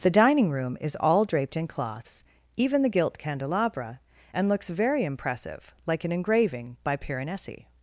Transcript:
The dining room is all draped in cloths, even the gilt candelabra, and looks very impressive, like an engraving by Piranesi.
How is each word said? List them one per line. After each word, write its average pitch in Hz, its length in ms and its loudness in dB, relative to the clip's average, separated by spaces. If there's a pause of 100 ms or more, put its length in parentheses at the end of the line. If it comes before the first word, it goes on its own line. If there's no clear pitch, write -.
The 185 80 4
dining 220 400 6
room 131 320 -2
is 151 180 -4
all 175 260 4
draped 139 300 -2
in 160 120 -2
cloths, 113 560 -8 (340)
even 269 240 2
the 269 80 2
gilt 175 300 0
candelabra, 143 800 -4 (340)
and 196 140 0
looks 202 220 0
very 226 340 0
impressive, 127 720 -6 (120)
like 165 180 0
an 170 80 -2
engraving 170 720 0
by 143 100 0
Piranesi. 143 720 -8 (180)